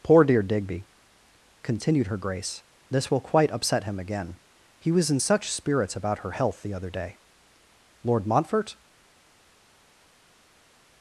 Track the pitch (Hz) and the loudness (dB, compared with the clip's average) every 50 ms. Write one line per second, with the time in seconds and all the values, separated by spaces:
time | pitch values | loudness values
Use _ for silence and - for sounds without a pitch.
0 | - - 156 165 151 139 127 113 101 92 110 104 101 95 90 92 98 _ _ _ | 6 8 8 8 10 8 6 4 4 2 -2 -2 -2 -4 -8 -10 -10 _ _ _
1 | _ _ _ _ _ _ _ _ _ _ _ _ - - 117 101 - 160 160 143 | _ _ _ _ _ _ _ _ _ _ _ _ -4 -4 -4 -2 0 2 2 2
2 | 117 95 113 95 95 98 92 92 - - - - _ _ _ _ _ _ 127 135 | 0 0 -4 -6 -4 -6 -6 -6 -8 -10 -10 -12 _ _ _ _ _ _ -2 -2
3 | 131 - 139 131 - - - 156 156 - 110 120 - - 139 117 98 107 101 95 | 0 0 -2 -2 0 2 2 2 2 2 0 -4 -4 -2 -2 -2 -2 -4 -8 -8
4 | 90 95 104 101 90 87 90 - _ _ _ _ _ _ _ _ - 160 165 180 | -6 -6 -6 -6 -6 -8 -12 -16 _ _ _ _ _ _ _ _ -4 0 2 2
5 | 170 147 147 131 - - 202 202 - - - - - 143 143 135 104 95 - 104 | 2 2 0 0 2 2 0 0 0 -6 -10 -6 -2 -2 0 0 0 -2 -4 -6
6 | - 104 104 - - 95 90 - 135 110 95 - - 104 98 92 95 90 87 95 | -4 -4 -4 -4 -6 -10 -4 -2 -2 -2 -2 -4 -10 -10 -8 -8 -10 -8 -8 -8
7 | 87 92 - - _ _ _ _ _ _ _ _ _ _ _ _ _ _ _ _ | -8 -10 -12 -18 _ _ _ _ _ _ _ _ _ _ _ _ _ _ _ _
8 | - 120 120 113 95 107 110 139 160 - - 220 214 - - _ _ _ _ _ | -2 0 0 0 0 2 0 0 0 0 -4 -4 -4 -4 -14 _ _ _ _ _
9 | _ _ _ _ _ _ _ _ _ _ _ _ _ _ _ _ _ _ _ _ | _ _ _ _ _ _ _ _ _ _ _ _ _ _ _ _ _ _ _ _
10 | _ _ _ _ _ _ _ _ _ _ _ _ _ _ _ _ _ _ _ _ | _ _ _ _ _ _ _ _ _ _ _ _ _ _ _ _ _ _ _ _